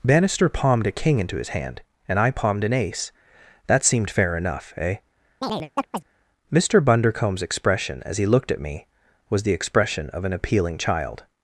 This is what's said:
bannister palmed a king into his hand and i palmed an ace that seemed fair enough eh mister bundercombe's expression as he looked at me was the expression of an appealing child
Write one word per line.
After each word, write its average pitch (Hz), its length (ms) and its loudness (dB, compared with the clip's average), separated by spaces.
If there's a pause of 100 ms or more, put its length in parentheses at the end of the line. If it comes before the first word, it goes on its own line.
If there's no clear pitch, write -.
bannister 165 460 4
palmed 117 380 0
a 98 40 0
king 147 280 0
into 90 180 -4
his 60 120 -6
hand 65 320 -8 (260)
and 95 120 0
i 117 120 4
palmed 104 320 -2
an 107 100 0
ace 117 380 -4 (560)
that 127 180 2
seemed 113 240 2
fair 87 300 0
enough 85 400 -6
eh 90 180 -2 (1600)
mister 180 300 4
bundercombe's 113 640 2
expression 85 600 -2
as - 120 -6
he 101 100 2
looked 113 240 2
at - 100 -2
me 73 260 -10 (420)
was 104 140 0
the 104 100 2
expression 85 580 0
of 90 140 -8
an 92 80 -2
appealing 85 460 0
child 76 460 -4 (180)